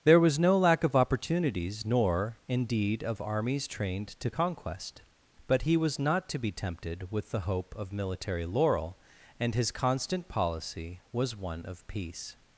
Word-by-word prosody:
There 160 +2 +11
was 165 -3 +5
no 180 +3 +7
lack 170 -3 +6
of 160 -4 +2
opportunities, 125 - +1
nor, 110 -2 +2
indeed, 115 -4 0
of 115 -2 -4
armies 115 +7 -1
trained 100 -4 -4
to 120 - -3
conquest; 165 +7 -4 0.5
but 130 0 +4
he 165 +2 +4
was 160 -4 +1
not 175 +6 +1
to 150 - -3
be 110 -5 -3
tempted 90 0 -7
with 105 -1 -4
the 115 - -1
hope 90 0 -4
of 105 -3 -7
military 95 -3 -4
laurel, 90 - +1 0.4
and 120 -1 0
his 120 -5 +2
constant 135 +8 -1
policy 85 +1 -3
was 120 -1 -1
one 85 -4 -8
of 90 -3 -12
peace. 90 -6 -8
110 Hz, 160 wpm, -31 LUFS, 95-140 Hz, 0.5 s, There